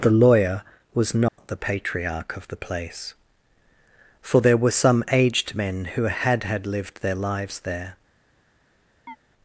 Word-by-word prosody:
The 115 - +5
lawyer 110 -4 +6 0.3
was 115 -2 +1
not 115 0 -1
the - - -6
patriarch 90 -4 -5
of - - -14
the - - -10
place; 85 -2 -8 1.1
for 130 - +3
there 120 -1 +6
were 120 +1 +2
some 120 0 +4
aged 125 -5 +3
men 95 -3 -4
who 120 - -1
had 115 +3 0
had 105 -1 -4
lived 100 -1 -7
their 95 - 0
lives 100 0 -5
there. 90 0 -8
100 Hz, 140 wpm, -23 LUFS, 95-115 Hz, 1.1 s, lawyer